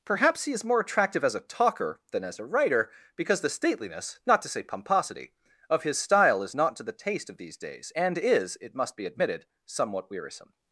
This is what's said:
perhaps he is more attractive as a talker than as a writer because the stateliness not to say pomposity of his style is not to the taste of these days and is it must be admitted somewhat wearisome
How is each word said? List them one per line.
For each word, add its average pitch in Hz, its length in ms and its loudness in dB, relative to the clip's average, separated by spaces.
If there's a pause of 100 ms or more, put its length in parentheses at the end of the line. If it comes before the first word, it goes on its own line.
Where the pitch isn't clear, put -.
perhaps 277 400 2
he 294 60 -2
is 233 120 -4
more 233 160 4
attractive 196 440 0
as 123 120 2
a 98 60 -4
talker - 600 0 (100)
than 95 120 -2
as 90 160 -8
a 107 60 -10
writer 151 460 2 (240)
because 185 260 0
the 147 80 -2
stateliness 185 760 -4
not 214 160 6
to 147 80 -10
say - 140 -6
pomposity 98 720 -2 (360)
of 156 140 2
his 147 160 -2
style 151 440 6
is 95 120 -8
not 139 240 0
to 120 60 -12
the 110 80 -6
taste - 380 -6
of 98 80 -16
these 80 200 -14
days 71 360 -12
and 180 220 -2
is 160 440 2
it - 160 -14
must 127 200 -4
be 101 100 -8
admitted 87 400 -4 (200)
somewhat 101 440 -6
wearisome - 440 -12 (180)